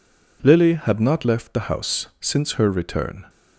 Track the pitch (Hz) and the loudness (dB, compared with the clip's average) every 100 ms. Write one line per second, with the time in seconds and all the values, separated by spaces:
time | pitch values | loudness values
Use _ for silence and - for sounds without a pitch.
0 | _ _ _ _ 131 170 170 165 - 104 | _ _ _ _ 4 6 4 2 -2 0
1 | 117 156 120 113 - 117 - 71 - - | 0 0 0 -2 -4 -8 -4 -6 -4 -8
2 | - _ - 143 147 - 107 92 85 - | -8 _ -4 -2 -2 0 0 0 -4 -6
3 | 67 - - _ _ | -6 -10 -20 _ _